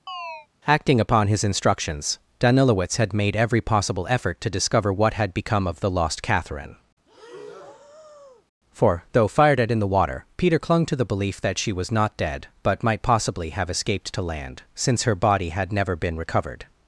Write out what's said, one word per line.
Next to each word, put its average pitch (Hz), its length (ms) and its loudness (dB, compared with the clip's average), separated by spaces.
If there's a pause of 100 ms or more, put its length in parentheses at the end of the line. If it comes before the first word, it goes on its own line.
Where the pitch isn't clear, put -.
(640)
Acting 147 360 2
upon 107 260 2
his 104 160 0
instructions, 95 760 -2 (200)
Danilowitz 123 560 4
had 110 180 0
made 104 220 0
every 113 260 2
possible 98 480 0
effort 110 300 -2
to - 100 -4
discover 98 440 0
what 104 220 2
had 101 180 -2
become 98 340 0
of 85 140 -6
the 101 100 0
lost 85 320 -2
Catherine; 80 540 -4 (1900)
for, 92 320 2 (120)
though 113 120 4
fired 147 320 4
at 117 140 0
in 113 80 2
the 101 80 0
water, 87 380 0 (120)
Peter 165 220 2
clung 170 260 2
to 156 100 -4
the 120 100 0
belief 98 360 -2
that 95 160 -2
she - 140 -2
was 90 180 -4
not 107 260 0
dead, 73 300 -4 (160)
but 98 220 0
might 110 180 0
possibly 101 480 0
have 87 180 -4
escaped - 460 -4
to 101 80 -4
land, 73 400 -8 (140)
since 123 260 0
her 107 140 2
body 95 320 2
had 90 240 -4
never 98 240 0
been 80 200 -4
recovered. 82 500 -4 (220)